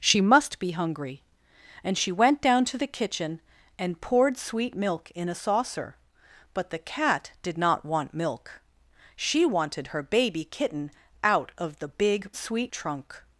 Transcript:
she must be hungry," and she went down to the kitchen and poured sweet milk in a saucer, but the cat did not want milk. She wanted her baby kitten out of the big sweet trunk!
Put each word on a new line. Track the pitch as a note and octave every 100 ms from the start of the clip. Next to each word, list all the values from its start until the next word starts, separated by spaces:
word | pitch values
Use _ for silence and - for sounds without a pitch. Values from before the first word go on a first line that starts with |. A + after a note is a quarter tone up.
she | - G#3+
must | G3 C#4 - -
be | F#3
hungry," | E3+ E3 D3+ C#3 C#3 _ _ _ _ - -
and | F3+ F#3+
she | -
went | F3+ A#3+ C#4+
down | C4+ B3
to | B3 A#3+
the | C#4+
kitchen | - G#3+ - D#3+ D#3+ _ _ _ -
and | F#3 E3
poured | - B3 C4+ B3
sweet | - A3+ A#3+
milk | - G3+ E3 -
in | F3 F3
a |
saucer, | E3+ - G#3 B3 - C3 - _ _ _ - _
but | - F3+
the | D#3+
cat | - - D4+ D3 - -
did | F3+ E3+
not | E3+ D#3 D3+
want | D#3 C#3
milk. | D#3 E3 A#2+ - - _ _ _ _ - -
She | - D4+ E4
wanted | F3+ D3+ - C3+
her | D#3
baby | C#3 A3 B3+ D#3+
kitten | D3+ - C#4+ D3+ D3 - _ _
out | G#3+ F#3+ C3 -
of | E3 D3
the | D3
big | - G#3 G#3 G3
sweet | - - A3+ B3
trunk! | - D#3+ C#3+ - - _